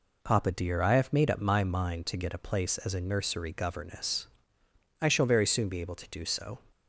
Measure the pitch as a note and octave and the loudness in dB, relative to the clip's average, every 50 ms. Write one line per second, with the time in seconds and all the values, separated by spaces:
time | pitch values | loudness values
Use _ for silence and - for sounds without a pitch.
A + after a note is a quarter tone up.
0 | _ _ _ _ _ - A2+ G2+ - G2 F2+ - F#2 F2 F2 E2+ F2 G2 A#2 C3+ | _ _ _ _ _ 2 2 4 4 2 -2 0 -2 -2 0 2 4 4 4 4
1 | C3 - - C#3+ D3+ C3 - G2+ G#2 G2 G2+ G#2 G2 F#2+ F2+ F2+ F2+ F2 F2 E2+ | 4 2 2 2 4 2 2 0 2 2 2 4 2 2 0 0 0 -2 -2 -4
2 | E2+ - - F2+ F2+ F2 F2 - - - - G2 F#2 F2 - - - G#2+ F#2 F2+ | -6 -6 -6 -4 -4 -4 -6 -8 -6 -4 -2 -2 0 -2 -4 -4 -4 -4 -4 -2
3 | F2+ F#2 G2+ G2+ - - - E2+ E2+ D#2+ D#2+ - F2+ F2 - - D#2+ F2 E2+ - | -2 -2 -2 -2 -2 -2 -4 -4 -6 -6 -6 -4 -6 -4 -4 -6 -10 -10 -12 -8
4 | - - - - - - _ _ _ _ _ _ _ _ _ _ _ _ _ _ | -6 -4 -4 -4 -6 -10 _ _ _ _ _ _ _ _ _ _ _ _ _ _
5 | D#3+ D#3 - - C#3 A#2+ B2 A2+ G#2 - - - A2+ F#2+ F#2+ F2 E2+ F2+ F2 - | 0 2 4 4 4 6 6 4 6 4 2 0 0 -2 -2 -4 -6 -6 -8 -12
6 | - - - E2+ E2 - - - F#2+ G2+ G2+ - _ - _ _ _ | -12 -12 -10 -8 -6 -4 -4 -6 -6 -10 -12 -14 _ -20 _ _ _